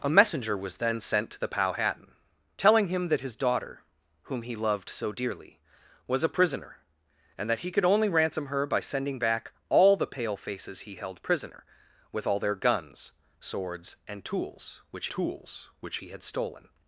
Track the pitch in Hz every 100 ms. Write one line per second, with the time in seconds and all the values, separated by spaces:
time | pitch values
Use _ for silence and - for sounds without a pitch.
0 | 143 170 226 147 110 101 95 - 117 113
1 | - 107 107 - 107 - 95 92 110 -
2 | - _ _ _ _ - 196 220 190 180
3 | 180 151 131 - 131 123 - - _ _
4 | _ _ - 131 117 110 110 104 - -
5 | 110 104 123 87 80 _ _ _ - _
6 | - 131 151 - 175 127 69 - _ _
7 | _ _ _ - 107 113 180 196 180 208
8 | 214 165 160 - 139 139 143 110 - 139
9 | 139 131 113 113 - _ _ 143 190 196
10 | 143 135 113 101 - 98 - 95 - 95
11 | 95 92 - 165 95 - _ _ _ _
12 | _ 107 110 101 104 98 127 104 76 -
13 | - _ _ _ - 104 92 87 85 -
14 | - 101 - 196 87 - - - _ 92
15 | - - 123 76 - - - _ 87 -
16 | 90 95 - 135 101 - - _